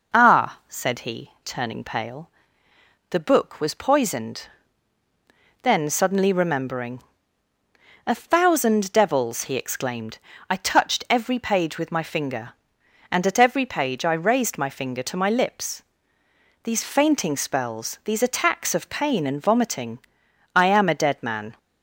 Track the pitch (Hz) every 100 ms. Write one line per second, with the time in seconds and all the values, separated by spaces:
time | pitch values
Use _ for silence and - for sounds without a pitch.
0 | _ 226 240 156 - - _ - 135 120
1 | 127 113 143 _ - - 117 120 120 120
2 | 110 131 165 _ _ _ _ _ _ _
3 | _ 175 156 277 - - 151 - - 285
4 | 220 127 113 113 - _ _ _ _ _
5 | _ _ _ _ _ _ 254 190 151 -
6 | 190 196 196 180 175 139 131 127 120 123
7 | _ _ _ _ _ _ _ _ _ _
8 | - 233 - 330 359 320 233 214 196 220
9 | 202 139 117 113 - 131 - - 127 120
10 | 110 - - - - 190 - 311 - -
11 | - 240 220 247 - 196 165 - 165 165
12 | 156 165 143 123 117 _ _ _ _ _
13 | _ 180 185 214 240 277 254 170 135 131
14 | 170 165 180 262 233 - 139 - 131 123
15 | - 185 190 240 220 - - - _ _
16 | _ _ _ _ _ _ - 226 - -
17 | 302 294 170 139 - 143 120 110 113 -
18 | - 214 247 - 339 - - - - -
19 | 294 226 143 143 202 240 233 - 117 117
20 | _ _ _ _ _ 180 185 208 185 151
21 | 151 139 123 110 107 - _ _